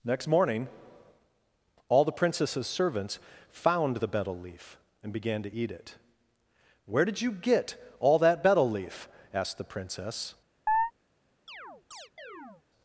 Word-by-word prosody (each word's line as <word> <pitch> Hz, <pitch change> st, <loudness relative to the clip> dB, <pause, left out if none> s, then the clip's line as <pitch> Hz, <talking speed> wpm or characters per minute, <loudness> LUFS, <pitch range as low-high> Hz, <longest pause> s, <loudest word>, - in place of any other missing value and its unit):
Next 125 Hz, +3 st, -2 dB
morning 155 Hz, -8 st, +3 dB, 1.2 s
all 145 Hz, -, +6 dB
the 155 Hz, -, 0 dB
Princess's 150 Hz, -7 st, 0 dB
servants 125 Hz, -, -2 dB, 0.3 s
found 160 Hz, -7 st, +1 dB
the 115 Hz, -1 st, -2 dB
betel 95 Hz, -4 st, -3 dB
leaf, 90 Hz, 0 st, -17 dB, 0.2 s
and 105 Hz, -, -10 dB
began 110 Hz, -1 st, -3 dB
to 100 Hz, 0 st, -10 dB
eat 115 Hz, -1 st, -4 dB
it. -, -, -15 dB, 0.9 s
"Where 105 Hz, +6 st, +3 dB
did 225 Hz, 0 st, -3 dB
you 245 Hz, 0 st, 0 dB
get 220 Hz, +5 st, +1 dB, 0.2 s
all 155 Hz, +3 st, +6 dB
that 165 Hz, +1 st, +5 dB
betel 190 Hz, -10 st, +6 dB
leaf?" 100 Hz, -4 st, -7 dB, 0.3 s
asked -, -, -3 dB
the -, -, -7 dB
Princess. 95 Hz, -1 st, -8 dB
125 Hz, 120 wpm, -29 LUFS, 105-170 Hz, 1.2 s, all